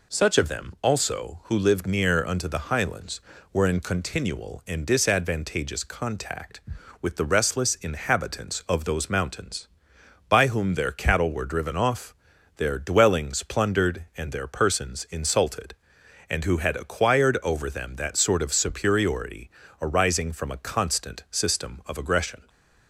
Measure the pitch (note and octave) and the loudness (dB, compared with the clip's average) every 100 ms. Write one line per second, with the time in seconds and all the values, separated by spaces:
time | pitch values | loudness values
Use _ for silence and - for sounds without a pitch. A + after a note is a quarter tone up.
0 | _ - G3+ - D2 A1+ A1 - B2 C#3+ | _ 2 4 4 2 -4 -10 0 2 2
1 | - - A#1 E2+ - A2 G2 G2 F#2+ G2 | 0 -4 -8 -14 -2 2 4 4 2 2
2 | F#2 F2 C#2 F2+ E2 C#2 - B2+ E2 - | 4 2 2 -2 -2 -6 -2 0 0 -4
3 | - - - - _ F#2+ F#2+ F2+ - F2+ | -12 -14 -14 -20 _ 2 2 2 0 -4
4 | - E3 A2+ B1 G1+ G1+ - D#2+ D2 C3 | -2 -2 -2 -4 -8 -12 -8 -6 2 2
5 | - F#2+ F2 E2 E2 F2 C#2+ - - - | 4 2 0 -4 -2 -4 -4 -6 -8 -6
6 | A#2+ A2 - - - - - - - - | -6 -6 -8 -10 -12 -18 -14 -14 -14 -6
7 | F2 - D2+ G2 - - B2 - E2+ D2+ | -4 -2 2 4 2 0 -2 -2 -6 -6
8 | - A#2 - - G#1+ - - E2+ D#2 D#2 | 0 0 0 -8 -8 -8 -2 -2 0 -2
9 | - F#2+ E2+ - - - - _ _ _ | 0 0 0 -6 -12 -14 -14 _ _ _
10 | - _ _ A2 C3 A2+ G2 E2 C2+ - | -20 _ _ 4 6 2 0 0 -2 0
11 | - F#2+ E2+ C#2+ C2 D#2+ D#2 D#2 B2 B2 | 2 4 2 -2 -2 -2 -2 0 0 -2
12 | - _ _ _ _ - D2+ C2+ C#2+ F2+ | -10 _ _ _ _ -4 -4 -2 2 6
13 | A2+ F2 C#2+ C2+ - A#2 G#2+ G2 F2+ D#2+ | 8 6 -2 -8 -4 0 2 4 2 0
14 | - - D#2 C#2 C#2 - G#2+ - C2+ B1+ | -12 -10 -8 -6 -8 0 0 0 -6 -10
15 | - E2 D#2 G#2+ D#2+ - - - _ _ | -8 -4 0 2 2 -2 -14 -20 _ _
16 | - - - D#2+ E2+ E2+ E2 C2 - - | -20 -20 -6 -2 0 2 2 -2 -8 2
17 | A2+ C3 C3+ B2 E2+ D#2 C#2+ C#2 B1+ C2 | 4 6 4 2 0 -2 -4 -8 -10 -8
18 | D2 - - F2+ C#2 - F#2+ - G2+ G#2 | -4 0 2 2 2 0 -2 0 2 2
19 | G2 B1+ A#1+ G1+ - - - _ D#2+ F#2 | 2 -2 -6 -12 -18 -20 -20 _ -2 2
20 | F#2 F2 E2 D#2 D2 C2+ - - F2+ - | 2 2 -2 -4 -6 -6 -4 -2 0 -2
21 | - - - - - - A#1+ B1 - C#2+ | -6 -16 -8 -2 0 0 -4 -10 -10 -8
22 | C#2+ F2+ - - _ _ _ _ | 0 0 0 -10 _ _ _ _